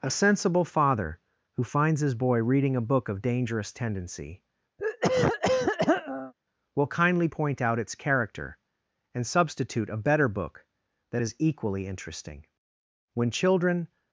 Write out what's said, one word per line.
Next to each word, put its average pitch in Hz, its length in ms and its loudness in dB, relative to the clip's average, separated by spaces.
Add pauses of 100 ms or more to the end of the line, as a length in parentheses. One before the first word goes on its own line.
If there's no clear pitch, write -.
A 135 60 -2
sensible 190 560 2
father 117 560 0 (380)
who 123 60 0
finds 147 360 2
his 143 140 2
boy 123 280 2
reading 135 320 2
a 123 80 0
book 120 280 0
of 98 100 -4
dangerous 117 500 -2
tendency, 92 720 -8 (2250)
will 143 140 0
kindly 175 400 2
point 147 360 -2
out 117 180 2
its - 160 -6
character 113 640 -2 (560)
and 120 140 -4
substitute 135 640 -2
a 110 80 -6
better 147 320 2
book 95 360 -6 (440)
that 123 120 -2
is 113 220 -2
equally 104 460 -2
interesting. 82 580 -12 (720)
When 120 160 0
children 175 560 2 (240)